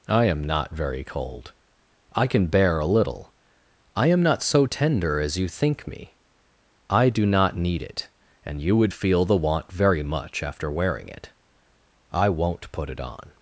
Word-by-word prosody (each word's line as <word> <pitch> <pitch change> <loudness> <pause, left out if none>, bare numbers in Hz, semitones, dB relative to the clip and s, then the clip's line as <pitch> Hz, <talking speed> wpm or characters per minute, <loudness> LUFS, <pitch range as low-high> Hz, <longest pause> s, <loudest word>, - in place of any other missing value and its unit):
I 115 +2 +4
am 80 -9 0
not 75 0 -2
very 70 -5 -5
cold - - -9 0.6
I 130 - +2
can 100 -8 +2
bear 90 -1 +3
a 75 - -2
little 105 +4 0 0.6
I 125 +9 +3
am 175 +1 +5
not 160 -2 +3
so 145 -1 +4
tender 120 - 0
as 75 +3 -2
you 95 0 -1
think 145 - -2
me; - - -14 0.7
I 125 +1 +5
do 110 -3 0
not 95 -3 +3
need 85 -1 -2
it, - - -8 0.4
and 75 0 -8
you 95 +7 +2
would 110 -4 +3
feel 90 -1 +1
the 100 - +4
want 80 +2 -1
very 95 -5 +2
much 75 0 -5
after 75 - -6
wearing 90 +5 -2
it. - - -16 0.8
I 100 +3 +2
won't 85 -1 -3
put - - -7
it - - -11
on." - - -11
95 Hz, 180 wpm, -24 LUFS, 80-110 Hz, 0.8 s, am